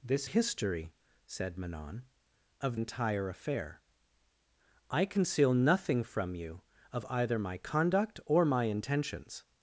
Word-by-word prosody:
"'This 135 +1 0
history,' 100 - 0 0.3
said 95 -1 -6
Manon, 90 +4 -9 0.6
'of 135 -4 -2
entire 115 -4 -2
affair. 90 - -5 1.1
I 170 +8 +3
conceal 160 -10 +4
nothing 130 -1 +4
from 90 -6 -4
you, 85 +1 -10 0.3
of - - -5
either 120 -2 0
my 90 -3 -4
conduct 175 - +1
or 165 +3 +5
my 125 -4 +3
intentions. 135 +7 -3
120 Hz, 120 wpm, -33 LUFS, 95-145 Hz, 1.1 s, or